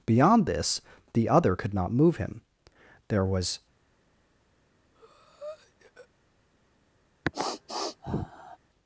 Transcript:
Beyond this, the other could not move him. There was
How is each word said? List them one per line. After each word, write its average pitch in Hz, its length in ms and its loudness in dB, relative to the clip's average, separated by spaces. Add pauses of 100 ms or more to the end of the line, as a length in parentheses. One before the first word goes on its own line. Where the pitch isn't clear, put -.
Beyond 160 400 4
this, - 360 -4 (320)
the 113 160 0
other 117 260 4
could 98 220 -4
not 95 180 -2
move 151 240 2
him. - 260 -10 (680)
There 95 180 0
was 92 340 -4 (4000)